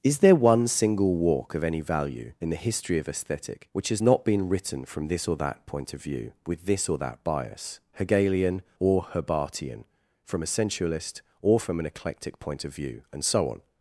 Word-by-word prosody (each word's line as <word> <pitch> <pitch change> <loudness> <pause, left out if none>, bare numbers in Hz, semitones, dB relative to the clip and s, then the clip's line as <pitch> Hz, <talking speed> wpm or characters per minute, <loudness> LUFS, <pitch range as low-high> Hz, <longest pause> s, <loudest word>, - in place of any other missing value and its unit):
Is 140 +2 +4
there 195 +4 +11
one 120 -6 +7
single 105 -5 +3
walk 85 -6 +1
of - - -3
any 80 -1 0
value 70 -5 -4
in 80 - -3
the 85 - -4
history 110 -7 0
of 80 - -3
Aesthetic, - - -6
which 95 - -2
has 110 -1 0
not 125 +3 +6
been 100 -4 +2
written 95 -8 -2
from 75 +3 -7
this 90 +1 -2
or 85 - +1
that 70 -1 -5
point 70 -3 -8
of - - -13
view, 70 -4 -7
with 85 +1 -6
this 100 -1 +2
or - - -1
that - - -7
bias - - -5
(Hegelian 95 -2 +2 0.2
or 95 -1 +3
Herbartian), 70 - -4 0.4
from 80 - -4
a - - -1
sensualist 95 -7 -2 0.2
or 110 +3 +6
from 90 -6 -4
an 80 - -3
eclectic - - -9
point - - -7
of 70 - -9
view, 70 -4 -9
and 70 +1 -5
so - - +3
on? - - -11
90 Hz, 200 wpm, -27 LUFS, 75-105 Hz, 0.4 s, there